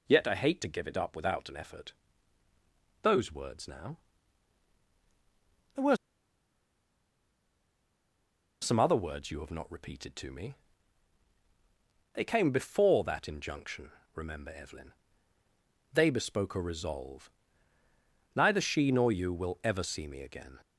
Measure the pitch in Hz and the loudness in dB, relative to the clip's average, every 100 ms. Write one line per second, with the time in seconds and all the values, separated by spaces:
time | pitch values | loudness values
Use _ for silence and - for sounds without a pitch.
0 | - 135 117 98 135 175 90 90 - 92 | 6 4 4 0 0 0 -6 -6 -4 -4
1 | 87 80 87 78 - 71 - - - _ | -4 -2 -2 -2 -6 -12 -12 -14 -16 _
2 | _ _ _ _ _ _ _ _ _ _ | _ _ _ _ _ _ _ _ _ _
3 | 214 165 - 73 67 67 - 67 95 170 | 4 4 2 -8 -10 -10 -14 -12 -12 -14
4 | _ _ _ _ _ _ _ _ _ _ | _ _ _ _ _ _ _ _ _ _
5 | _ _ _ _ _ _ _ - 277 262 | _ _ _ _ _ _ _ 0 4 2
6 | _ _ _ _ _ _ _ _ _ _ | _ _ _ _ _ _ _ _ _ _
7 | _ _ _ _ _ _ _ _ _ _ | _ _ _ _ _ _ _ _ _ _
8 | _ _ _ _ _ _ - 117 143 139 | _ _ _ _ _ _ 0 4 4 4
9 | 85 71 - 73 78 82 - 82 - 78 | 0 -6 -8 -8 -6 -8 -8 -12 -12 -12
10 | - - 67 65 110 135 _ _ _ _ | -12 -12 -12 -10 -12 -14 _ _ _ _
11 | _ _ _ _ _ _ _ _ _ _ | _ _ _ _ _ _ _ _ _ _
12 | _ - - 233 165 131 - - 202 151 | _ -6 0 2 4 2 0 4 6 6
13 | 160 76 - 73 - 73 - - 67 - | 2 -4 -6 -10 -10 -10 -12 -14 -14 -20
14 | _ - 80 76 71 78 67 - - _ | _ -12 -10 -10 -12 -14 -16 -18 -20 _
15 | _ _ _ _ _ _ _ _ _ 156 | _ _ _ _ _ _ _ _ _ 4
16 | 160 117 - 104 95 95 87 80 82 71 | 4 2 -2 -2 -2 -2 -4 -4 -6 -6
17 | 65 67 - _ _ _ _ _ _ _ | -10 -16 -20 _ _ _ _ _ _ _
18 | _ _ _ 131 180 202 - - 139 127 | _ _ _ 4 4 4 0 2 4 6
19 | 123 95 90 87 90 90 113 95 82 - | 4 4 0 -2 -4 0 0 0 -4 -6
20 | 76 69 69 67 64 65 _ | -8 -10 -12 -14 -16 -20 _